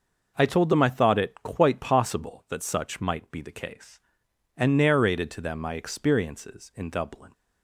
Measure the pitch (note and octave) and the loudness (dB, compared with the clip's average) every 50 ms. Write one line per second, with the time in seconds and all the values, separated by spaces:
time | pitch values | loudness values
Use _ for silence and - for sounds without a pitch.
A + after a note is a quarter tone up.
0 | _ _ _ _ _ _ _ - C#3 C3 - F3+ F3 D#3+ E3+ D3+ C#3 B2 B2+ - | _ _ _ _ _ _ _ 0 0 4 4 2 4 4 4 4 4 2 4 4
1 | B2 A2 G#2 G2+ F#2+ - _ - _ - - - F3+ C3+ - - - - C3+ C3 | 4 4 4 2 0 -2 _ -14 _ -10 2 2 4 4 4 -2 -2 2 2 2
2 | A#2 - - D#2+ D#2+ - - - _ _ - E2+ - - - E2 D#2+ - - - | 2 2 -4 -6 -8 -8 -16 -18 _ _ -10 -8 -6 -4 -4 -4 -4 -4 -8 -6
3 | F#2+ F2+ E2 D#2+ - _ - E2+ C#2+ D2 - - - - - _ - - - _ | -4 -4 -4 -4 -8 _ -14 -12 -12 -12 -12 -12 -12 -12 -14 _ -20 -20 -20 _
4 | _ _ _ _ _ _ _ _ _ _ _ - B2+ C3+ C#3 C#3+ D3 D3+ D3+ C#3 | _ _ _ _ _ _ _ _ _ _ _ -2 0 2 4 4 4 4 4 4
5 | A#2+ G2 F2+ E2+ E2+ D2+ - - E2 E2 D#2+ D#2+ D#2+ D#2+ E2 E2 - - - - | 4 2 2 0 -4 -6 -8 -8 -8 -8 -6 -6 -6 -6 -8 -8 -10 -12 -14 -4
6 | - D3 D3 A#2+ F2 D#2 C#2 - - - - - - - _ - F#2 E2+ - F2+ | 0 2 2 2 0 -4 -10 -14 -16 -20 -20 -20 -20 -20 _ -12 -10 -6 -6 -6
7 | D#2+ D2+ - - - - _ _ _ _ _ _ | -6 -6 -10 -20 -20 -20 _ _ _ _ _ _